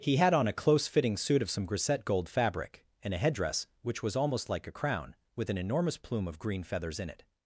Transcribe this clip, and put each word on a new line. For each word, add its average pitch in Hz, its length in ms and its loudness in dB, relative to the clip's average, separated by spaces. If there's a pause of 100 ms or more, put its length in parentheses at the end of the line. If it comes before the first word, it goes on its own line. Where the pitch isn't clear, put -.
He 139 140 2
had 180 180 6
on 143 140 4
a 104 60 0
close - 340 4
fitting 123 280 2
suit 139 280 2
of 95 80 -4
some 98 160 -2
grisette 104 380 -2
gold 92 220 0
fabric, 98 600 -2 (160)
and 101 100 -4
a 87 60 -2
headdress, 101 480 0 (160)
which 120 180 -4
was 107 140 -4
almost 135 340 -2
like 92 160 -4
a - 60 -12
crown, 92 440 -6 (200)
with 113 160 -2
an 98 80 -2
enormous 147 380 -2
plume 104 300 -4
of 80 120 -8
green 98 240 -4
feathers 82 360 -6
in 92 80 -8
it. - 160 -14 (220)